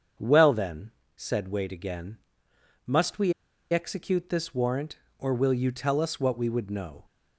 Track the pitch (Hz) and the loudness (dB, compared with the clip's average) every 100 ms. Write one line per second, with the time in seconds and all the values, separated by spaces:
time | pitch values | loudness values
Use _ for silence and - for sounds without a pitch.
0 | _ _ 113 151 156 110 92 78 107 _ | _ _ 4 8 8 6 -2 -4 -12 _
1 | _ _ - 110 95 101 98 90 95 87 | _ _ -4 -4 -2 -4 -4 -6 -6 -6
2 | 87 110 _ _ _ _ _ _ - 139 | -8 -12 _ _ _ _ _ _ -2 0
3 | 175 - 196 - _ _ _ 170 - 175 | 0 -2 -2 -2 _ _ _ -2 -2 -12
4 | - 180 - 170 - 127 123 131 156 - | -2 -2 0 -4 -4 -2 0 -2 -6 -12
5 | _ _ 135 123 135 127 127 127 143 143 | _ _ -2 0 2 2 0 -2 -2 0
6 | 160 - 131 120 117 120 101 101 85 73 | -2 0 -2 0 -2 -2 -4 -6 -6 -12
7 | - _ _ | -20 _ _